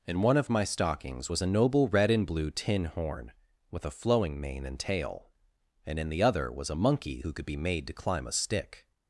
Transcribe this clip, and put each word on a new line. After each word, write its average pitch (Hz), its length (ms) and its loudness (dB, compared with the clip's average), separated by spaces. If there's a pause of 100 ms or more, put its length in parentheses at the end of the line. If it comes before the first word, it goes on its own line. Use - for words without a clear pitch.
In 90 140 0
one 123 160 6
of 143 120 0
my 110 140 4
stockings 73 680 -2
was 87 140 -2
a 92 40 0
noble 127 420 4
red 104 240 6
and 107 140 4
blue 80 240 0
tin 95 360 0
horn 71 460 -6 (400)
with 85 120 -8
a 76 60 -4
flowing 98 500 0
mane 67 240 -6
and 65 140 -8
tail, 67 520 -4 (560)
and 80 120 -4
in 78 120 -2
the 78 120 -2
other 82 300 2
was 69 180 -6
a 76 60 -2
monkey 82 460 0
who 76 120 -6
could - 140 -10
be 73 100 -6
made 80 320 -2
to 78 60 -10
climb 78 340 -4
a - 40 -8
stick. - 560 -6 (220)